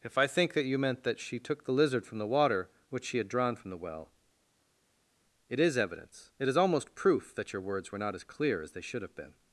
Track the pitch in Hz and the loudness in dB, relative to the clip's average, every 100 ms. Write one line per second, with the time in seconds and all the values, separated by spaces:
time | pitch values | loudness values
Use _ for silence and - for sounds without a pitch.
0 | 117 - 139 - 170 156 131 135 135 123 | -2 2 2 4 2 2 2 2 0 0
1 | 127 113 - 120 - 143 - 131 151 127 | -2 -4 -6 -8 -4 -6 0 2 4 2
2 | - 110 107 135 143 98 87 _ _ 127 | -2 -6 0 2 4 2 -2 _ _ -10
3 | - 123 101 120 123 113 95 90 85 80 | -4 -4 -2 0 -2 -4 -10 -10 -8 -10
4 | 78 _ _ _ _ _ _ _ _ _ | -12 _ _ _ _ _ _ _ _ _
5 | _ _ _ _ _ 123 170 127 98 82 | _ _ _ _ _ 2 4 4 -2 -4
6 | - - - _ 135 135 190 156 - - | -14 -20 -20 _ 2 4 4 2 -2 0
7 | 196 131 - - 104 101 95 98 - 101 | 2 2 0 -8 -6 -6 -4 -6 -4 -6
8 | 104 92 - - 147 92 78 90 - 123 | -4 -6 -12 -2 0 0 -4 -10 -8 -8
9 | - - 71 - _ | -8 -12 -16 -20 _